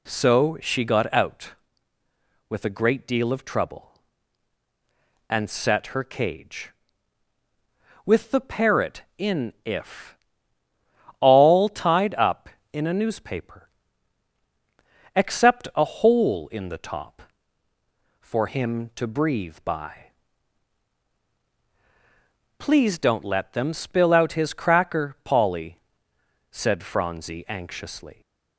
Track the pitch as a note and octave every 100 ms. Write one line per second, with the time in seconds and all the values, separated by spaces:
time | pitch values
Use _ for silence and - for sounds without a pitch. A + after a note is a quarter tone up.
0 | - - C3 A#2+ D3+ E3 - - A#2 A2
1 | A2+ B2+ F2+ - - - _ _ _ _
2 | _ _ _ _ _ A2 A2 G2 A2+ C3+
3 | - A#2+ A#2 C3 - A2 E2+ - - _
4 | _ _ _ _ _ _ _ _ _ _
5 | _ _ _ A2+ G#2 - - G#2+ - C3+
6 | C3 - G#2 D2 - - - _ _ _
7 | _ _ _ _ _ _ _ _ _ -
8 | - A3 - C4+ - - A3+ E3 E2 -
9 | _ - G3+ F3 A#2 _ - F#2 - -
10 | - _ _ _ _ _ _ _ _ _
11 | - _ C3+ C3+ D3 F3+ G#3 - F3 E3+
12 | G3+ - G#2 E2+ - _ _ D3 D#3+ F#3
13 | A3+ - - F2 - - _ _ _ _
14 | _ _ _ _ _ _ _ _ _ _
15 | - F#3 G3 - A#3+ A#3+ - - D3+ -
16 | A3 A#3+ F3+ F2+ D2+ A2 F#2 E2 - D#2
17 | A1+ - - _ _ _ _ _ _ _
18 | _ _ _ A#2 G#2 C#3 A#2 A#2 A#2 -
19 | A#2 A2+ D#3 A#2+ F2 D#2 - D#2+ D2+ -
20 | - _ _ _ _ _ _ _ _ _
21 | _ _ _ _ _ _ _ _ _ _
22 | _ _ _ _ _ _ - D4+ A3+ F3
23 | C3 A2 G2 F#2+ - A#2+ C#3 D#3+ - F3+
24 | F3 E3 D#3+ E3 D#3 - - E3+ F3+ E3
25 | C#3+ - - C3 G#2 F2 D#2+ E2 _ _
26 | _ _ _ _ _ - A2+ F#2+ - G#2+
27 | F2 E2+ D#2+ E2 - G2+ F2 - F#2 -
28 | D#2 - _ _ _